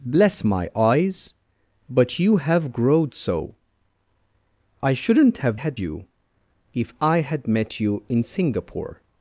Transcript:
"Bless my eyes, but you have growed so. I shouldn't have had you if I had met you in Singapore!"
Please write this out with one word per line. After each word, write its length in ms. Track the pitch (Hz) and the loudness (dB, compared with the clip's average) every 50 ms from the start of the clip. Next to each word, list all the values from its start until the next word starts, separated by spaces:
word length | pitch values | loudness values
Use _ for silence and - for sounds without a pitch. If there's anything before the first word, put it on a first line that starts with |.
| 131 | -6
"Bless 380 | 123 131 165 208 196 - - - | 0 2 4 4 2 2 0 -2
my 240 | 107 98 92 87 - _ | 0 0 0 -4 -4 _
eyes, 600 | 107 110 110 123 147 185 190 185 - - - _ _ _ _ _ _ _ _ _ _ _ | 2 2 4 4 2 0 -2 -4 -6 -12 -12 _ _ _ _ _ _ _ _ _ _ _
but 300 | - 127 160 170 165 - | 0 2 2 2 2 2
you 200 | - 170 208 220 | 0 2 2 2
have 360 | 175 135 151 165 175 160 135 117 | 2 2 0 0 0 0 -4 -4
growed 400 | 120 117 131 151 165 160 131 - | 0 2 2 4 2 2 -2 -4
so. 400 | - - - 90 82 71 - - _ _ _ _ _ _ _ _ _ _ _ _ _ _ _ _ _ _ _ _ _ _ _ _ _ | -6 -4 -2 -2 -4 -4 -8 -14 _ _ _ _ _ _ _ _ _ _ _ _ _ _ _ _ _ _ _ _ _ _ _ _ _
I 120 | - 139 135 | -2 -2 -2
shouldn't 440 | - - - 226 311 302 247 - | 0 0 2 4 6 4 4 2
have 240 | - - 123 110 | 2 -2 -2 -2
had 260 | 107 - 160 131 | -2 -6 -8 -6
you 300 | 113 92 82 76 82 90 _ _ _ _ _ _ _ _ _ _ _ _ _ _ | -6 -8 -6 -8 -10 -12 _ _ _ _ _ _ _ _ _ _ _ _ _ _
if 220 | 120 113 - - _ | -6 -6 -6 -4 _
I 220 | 151 156 165 170 | 0 0 0 0
had 260 | 151 135 156 143 123 | 0 -2 -6 -4 -2
met 320 | 117 110 110 110 - - - | -2 0 0 0 -4 -4 -4
you 240 | 107 104 104 101 - _ | -2 -2 -2 -2 -4 _
in 140 | 123 117 117 | -2 -2 -2
Singapore!" 800 | - - - 180 147 104 95 - - - 90 80 - - _ _ _ _ _ | -2 -2 -2 -2 0 -2 -4 -6 -6 -10 -10 -10 -10 -12 _ _ _ _ _